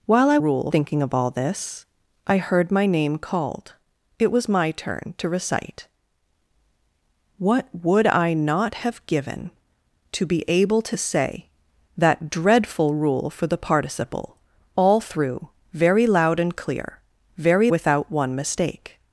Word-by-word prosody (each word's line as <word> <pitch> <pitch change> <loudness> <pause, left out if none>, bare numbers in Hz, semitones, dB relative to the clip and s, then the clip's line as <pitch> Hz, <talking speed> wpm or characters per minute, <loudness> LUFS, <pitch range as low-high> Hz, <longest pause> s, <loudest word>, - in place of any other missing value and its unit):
While 245 +6 +5
I 295 - +5
rule 145 - 0
thinking 150 -2 0
of 130 - -3
all 125 -1 0
this, 135 - -5 0.4
I 195 - +3
heard 180 -1 +1
my 195 +1 +3
name 155 -4 0
called. - - -6 0.4
It 225 -2 +3
was 245 0 +1
my 180 -6 +1
turn 175 +3 -9
to 175 - -4
recite. 180 +1 -4 1.5
What 230 +8 +1
would 180 +5 +2
I 170 -5 +3
not 155 +8 0
have 235 -1 -6
given 165 +3 -4 0.6
to 190 - -1
be 170 -4 -1
able 200 +7 +3
to - - -5
say - - -2 0.5
that 160 -2 +2
dreadful 175 -5 +2
rule 150 -2 -1
for 170 0 -4
the 175 - -1
participle 155 -3 -3 0.4
all 195 +4 +5
through, 155 - -5 0.2
very 180 +8 +4
loud 165 -5 +3
and 175 0 -1
clear, - - -8 0.4
very 180 +8 +4
without 150 -4 +1
one 135 -4 -2
mistake? 140 +2 -4
170 Hz, 140 wpm, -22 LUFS, 155-200 Hz, 1.5 s, While